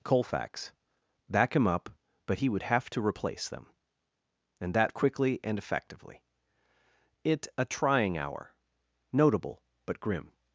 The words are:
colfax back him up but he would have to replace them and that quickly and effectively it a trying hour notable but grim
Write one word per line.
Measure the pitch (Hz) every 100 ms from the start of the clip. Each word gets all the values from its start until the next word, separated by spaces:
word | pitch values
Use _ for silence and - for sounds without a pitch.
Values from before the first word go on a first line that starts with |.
colfax | - 127 117 67 - - - _ _ _ _ _ _
back | 101 120
him | 156 104
up | 87 - - _ _ -
but | 98
he | 135
would | 98
have | - 123 -
to | 123
replace | 104 - - - -
them | - - _ _ _ _ _ _ _ _ _
and | 90
that | 110 110
quickly | - 139 - 135 127
and | 110 107
effectively | - 71 _ 78 - - _ _ _ _ _ _ _ _ _ _
it | 156 156 - -
a |
trying | 127 - 143 135 101 82
hour | 71 - - _ _ _ _ _ _
notable | 127 151 104 71 - _ _
but | - 87
grim | 110 87 - _ _